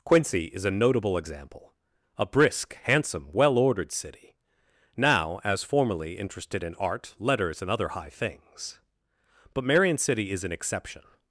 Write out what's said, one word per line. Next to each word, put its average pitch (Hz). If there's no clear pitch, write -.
Quincy 147
is 95
a 98
notable 104
example 76
a 107
brisk, -
handsome, 95
well 127
ordered 123
city; -
now, 98
as 98
formerly, 92
interested 95
in 85
art, 98
letters, 101
and 92
other 101
high 76
things. -
But 131
Marion 160
City 110
is 95
an 90
exception. -